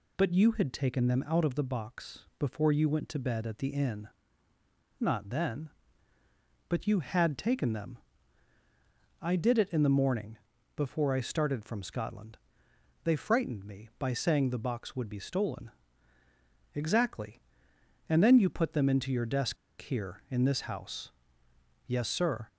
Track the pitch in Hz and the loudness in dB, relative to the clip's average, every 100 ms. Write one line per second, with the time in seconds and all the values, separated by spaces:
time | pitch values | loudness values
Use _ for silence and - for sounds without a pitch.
0 | _ - 196 175 226 220 147 - 135 127 | _ 0 2 6 4 4 -2 0 -2 2
1 | 123 123 143 165 156 127 135 123 110 - | 2 2 2 2 2 0 -2 -4 -6 -14
2 | - - - _ 139 - 156 147 151 151 | -16 -18 -20 _ -6 2 2 4 2 0
3 | 127 147 123 113 113 107 135 143 139 104 | -2 -4 -2 -2 -4 -4 -4 0 -2 -2
4 | 107 _ _ _ _ _ _ _ _ _ | -10 _ _ _ _ _ _ _ _ _
5 | 208 110 95 131 160 120 156 _ _ _ | -2 -2 -2 -4 -2 -4 -10 _ _ _
6 | _ _ _ _ _ _ _ 175 - 208 | _ _ _ _ _ _ _ -2 2 0
7 | 139 180 170 143 226 254 123 110 101 117 | 2 2 2 0 -2 0 0 -2 -6 -14
8 | _ _ _ _ _ _ _ _ _ _ | _ _ _ _ _ _ _ _ _ _
9 | _ _ 170 180 208 233 196 160 143 139 | _ _ -2 0 2 2 2 4 4 4
10 | 135 120 101 113 _ _ _ - 139 - | 2 0 -6 -16 _ _ _ -6 -4 0
11 | 143 131 - - 151 127 - 110 92 127 | 0 0 -2 -2 0 -2 -4 -8 -6 -6
12 | 117 104 107 - _ _ _ _ _ _ | -6 -8 -16 -18 _ _ _ _ _ _
13 | 165 156 - 240 - 104 98 101 113 _ | -2 -2 2 0 0 -6 -10 -14 -16 _
14 | 131 123 - 151 131 123 123 120 - 131 | -4 -2 2 2 2 0 -4 -6 -6 -6
15 | 113 104 - 185 196 110 113 _ _ _ | -6 -8 -4 -2 -2 -4 -12 _ _ _
16 | _ _ _ _ _ _ _ 147 156 214 | _ _ _ _ _ _ _ -6 2 2
17 | 240 - 107 - _ _ _ _ _ _ | 2 -4 -10 -12 _ _ _ _ _ _
18 | - 160 214 254 185 - 165 151 135 135 | 0 4 8 8 6 2 -2 2 2 2
19 | 135 123 117 135 127 - _ - - 120 | 0 -2 0 -2 -2 -6 _ -20 -6 -4
20 | 95 - _ 123 127 135 - 98 92 - | -4 -12 _ 2 2 2 -4 -8 -8 -12
21 | - _ _ _ _ _ _ _ - 123 | -14 _ _ _ _ _ _ _ -4 -2
22 | 117 - 175 117 113 | -2 -2 -2 -2 -8